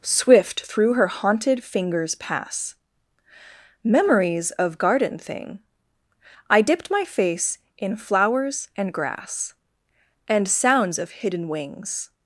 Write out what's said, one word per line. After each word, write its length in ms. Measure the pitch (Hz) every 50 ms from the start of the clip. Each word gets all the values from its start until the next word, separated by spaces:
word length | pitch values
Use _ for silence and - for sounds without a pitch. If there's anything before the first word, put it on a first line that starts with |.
| -
Swift 580 | - - - - 254 254 202 - - - -
through 320 | - - - 220 214 233 247
her 140 | 254 208
haunted 560 | 180 - - - 196 214 220 - 277 262 247 -
fingers 520 | - - 202 180 180 170 170 160 160 -
pass 600 | _ - - 165 - - - - - - - - _ _ _ _ _ _ _ _ _ _ _ - - - - - - - _ _ _ _
Memories 680 | 233 214 302 403 403 277 202 185 175 170 170 165 -
of 260 | - - 180 175 160
garden 400 | _ - 180 226 277 - - -
thing; 420 | 165 - - - - - - - 196 _ _ _ _ _ _ _ _ _ _ _ _ _ - - - _ _
I 120 | 202 214
dipped 300 | 220 247 330 339 - -
my 120 | 392 403 381
face 540 | - - - 190 175 165 175 - - - _ _ _ _
in 200 | _ 208 196 220
flowers 720 | 214 - - 202 190 196 220 240 262 269 277 269 - - _ _
and 160 | - 196 185 175
grass 640 | 170 151 127 - - - - - - - - _ _ _ _ _ _ _ _ _ _ _ _ _ _ _
And 200 | - 220 208 202
sounds 520 | 190 - - - 254 269 262 214 180 165 -
of 100 | 170 -
hidden 360 | - - - 196 180 170 170
wings. 640 | 160 151 156 147 139 - - - - - - - _ _ _ _